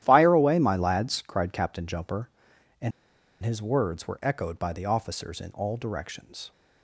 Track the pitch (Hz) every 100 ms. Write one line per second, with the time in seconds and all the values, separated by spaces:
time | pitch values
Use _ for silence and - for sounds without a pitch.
0 | - 135 170 170 143 170 123 95 90 92
1 | - - - 95 90 - 87 - 87 85
2 | 82 101 120 _ _ _ _ _ 120 -
3 | _ _ _ _ 117 110 107 139 98 85
4 | - - 139 - 85 85 87 85 98 113
5 | - - - - 95 - 104 117 117 87
6 | - - - - - _ _ _